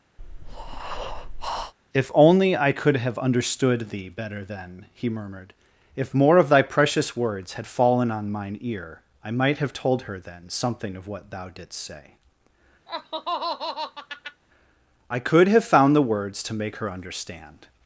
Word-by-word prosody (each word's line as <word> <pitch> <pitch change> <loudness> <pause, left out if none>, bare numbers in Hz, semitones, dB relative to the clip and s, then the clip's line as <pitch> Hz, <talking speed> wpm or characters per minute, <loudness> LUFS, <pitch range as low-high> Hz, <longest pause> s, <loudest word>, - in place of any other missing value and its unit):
"If 135 -1 0
only 180 +5 +7
I 140 -1 +3
could 145 +1 +2
have 125 -2 -4
understood 125 -2 0
Thee 95 -3 -10
better 105 +1 -10
then," 95 -1 -14
he 120 - -5
murmured; 100 -4 -11 0.4
"if 135 0 -6
more 145 +6 +6
of 175 -6 +5
Thy 140 -2 +7
precious 145 0 +1
words 105 -6 -4
had 115 - -10
fallen 125 +2 +2
on 105 -1 -6
mine 105 0 -8
ear... 100 -10 -9 0.2
I 110 - -10
might 135 +4 +1
have 140 -3 -4
told 130 -2 -1
her 100 -6 -11
then 85 -1 -18
something 115 0 -4
of 95 +1 -16
what 105 0 -12
Thou 95 -1 -11
didst 90 -1 -12
say... - - -15 2.9
I - - -2
could 175 +4 +5
have 225 +2 +5
found 145 -10 +6
the 150 - +6
words 100 -5 -3
to 110 - -6
make 105 -1 -6
her 110 - -5
understand... 90 -1 -12
115 Hz, 150 wpm, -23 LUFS, 100-135 Hz, 2.9 s, only